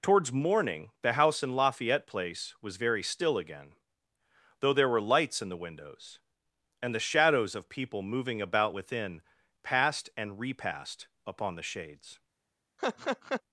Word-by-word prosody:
Towards 195 -9 +5
morning 140 - +1
the 120 - +4
house 150 +2 +5
in 130 -3 -2
Lafayette 135 0 +2
Place 90 0 -6
was 100 -4 -10
very 115 -2 +1
still - - +1
again, 70 0 -10 0.9
though 140 0 +4
there 140 -2 +5
were 115 -2 +3
lights 125 +5 +3
in - - -8
the 90 -1 -9
windows, 85 -3 -14 0.6
and 120 -2 -3
the - - 0
shadows 155 +6 +5
of - - -10
people 130 -7 -6
moving 120 +2 -4
about 105 +1 +2
within 100 -4 -6 0.4
passed 140 +4 +2
and 105 -2 -7
repassed 130 +2 -7 0.2
upon - - -6
the - - -12
shades. 75 -2 -10
120 Hz, 140 wpm, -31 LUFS, 100-135 Hz, 0.9 s, Towards